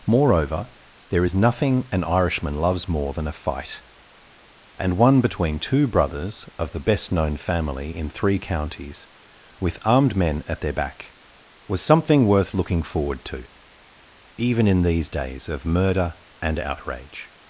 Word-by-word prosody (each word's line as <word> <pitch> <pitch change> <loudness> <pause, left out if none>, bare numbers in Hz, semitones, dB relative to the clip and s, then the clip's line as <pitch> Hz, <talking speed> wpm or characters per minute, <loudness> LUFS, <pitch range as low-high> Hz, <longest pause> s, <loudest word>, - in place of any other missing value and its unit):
Moreover, 110 - +3 0.4
there 85 +1 +2
is 90 +1 0
nothing 125 +4 +2
an 90 -2 0
Irishman 85 -3 0
loves 90 +3 0
more 75 -5 -3
than 80 -3 -5
a - - -5
fight, 80 - -6 1.0
and 90 -1 -1
one 130 +3 +7
between 85 -11 -1
two 140 - +2
brothers 95 0 -1
of - - -5
the - - -7
best - - +2
known 80 -4 0
family 80 -3 -4
in 80 -2 -6
three 100 +4 0
counties, 75 -2 -7 0.5
with 85 -3 -2
armed 125 0 +4
men 80 -5 0
at - - -5
their - - -3
back, - - -6 0.5
was 95 -3 -2
something 155 -4 +6
worth 100 -3 +3
looking 90 -3 -1
forward 70 -3 -4
to, 65 -3 -9 0.9
even 115 -1 +2
in 95 -2 +4
these 85 -3 +1
days 65 0 -6
of - - -6
murder 90 0 +1 0.3
and 80 -1 -1
outrage. - - -8
90 Hz, 150 wpm, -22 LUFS, 75-105 Hz, 1.0 s, one